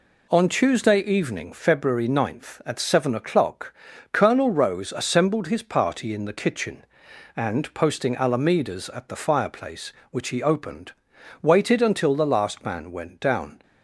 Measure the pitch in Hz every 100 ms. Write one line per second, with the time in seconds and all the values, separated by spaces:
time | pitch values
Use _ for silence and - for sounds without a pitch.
0 | _ _ _ 175 180 - 262 247 220 202
1 | 214 196 143 92 85 - - 151 143 120
2 | 117 139 107 117 - - - 117 - 170
3 | 143 110 - 208 87 - - _ - -
4 | - - 208 254 269 156 113 90 98 -
5 | - 170 190 220 160 226 - - 92 -
6 | 113 104 104 - - - - 67 _ _
7 | - - - - 113 117 151 - 160 -
8 | 131 123 127 120 151 180 113 92 - 123
9 | - - - 143 101 - 85 82 - -
10 | _ 127 - 123 147 151 - 76 92 -
11 | _ _ - - - 180 202 240 233 202
12 | 156 139 151 117 104 - - 87 85 87
13 | 85 - 143 113 73 - _ _